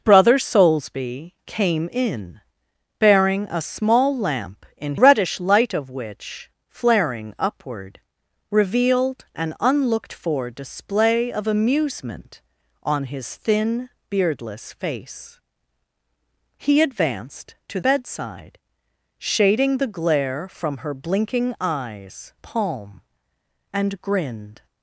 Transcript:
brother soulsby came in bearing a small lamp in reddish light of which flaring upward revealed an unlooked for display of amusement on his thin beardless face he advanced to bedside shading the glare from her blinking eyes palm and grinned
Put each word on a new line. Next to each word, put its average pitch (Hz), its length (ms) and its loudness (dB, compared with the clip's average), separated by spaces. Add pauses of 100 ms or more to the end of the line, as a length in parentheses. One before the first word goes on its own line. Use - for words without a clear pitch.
brother 214 360 8
soulsby 156 960 0 (100)
came 170 460 -2
in 123 500 -4 (560)
bearing 196 540 4
a 165 100 -4
small 247 560 0
lamp 131 480 -4 (100)
in 147 200 -6
reddish 226 460 4
light 202 340 2
of 135 160 -4
which - 580 -10 (200)
flaring 143 680 0
upward 107 600 -6 (500)
revealed 247 760 0 (100)
an 160 240 -4
unlooked 247 540 0
for 135 380 -2
display 226 800 -2
of 214 160 -4
amusement 226 960 -2 (420)
on 147 200 0
his 131 300 -10
thin 226 540 -2 (200)
beardless 156 640 -4
face - 680 -8 (1160)
he 285 240 2
advanced 143 760 -4 (100)
to 185 140 -6
bedside 139 800 -4 (600)
shading 233 580 2
the 269 100 -2
glare 160 640 -2
from 143 300 -6
her 147 140 -6
blinking 214 680 -2
eyes 120 760 -8
palm 127 640 -6 (720)
and 196 300 -2
grinned 117 640 -4 (180)